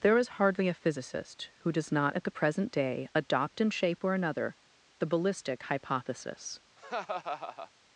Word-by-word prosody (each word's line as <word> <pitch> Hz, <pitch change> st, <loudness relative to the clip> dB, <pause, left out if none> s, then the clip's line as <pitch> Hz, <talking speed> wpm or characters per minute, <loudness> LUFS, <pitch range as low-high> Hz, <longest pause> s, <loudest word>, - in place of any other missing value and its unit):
There 210 Hz, +3 st, +8 dB
is 245 Hz, -1 st, +1 dB
hardly 195 Hz, -1 st, +5 dB
a 180 Hz, -, +3 dB
physicist 155 Hz, -6 st, -4 dB
who 170 Hz, -, 0 dB
does 160 Hz, -1 st, -1 dB
not 145 Hz, +1 st, +3 dB
at 180 Hz, -, -1 dB
the 200 Hz, -, -4 dB
present 180 Hz, +9 st, +2 dB
day 130 Hz, -, 0 dB
adopt 150 Hz, -, +2 dB
in 220 Hz, -1 st, +4 dB
shape 180 Hz, -2 st, +1 dB
or 190 Hz, 0 st, +3 dB
another 170 Hz, -6 st, 0 dB, 0.4 s
the 170 Hz, -, +1 dB
ballistic 170 Hz, -7 st, 0 dB
hypothesis. 130 Hz, -2 st, -4 dB
165 Hz, 150 wpm, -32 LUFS, 145-195 Hz, 0.4 s, There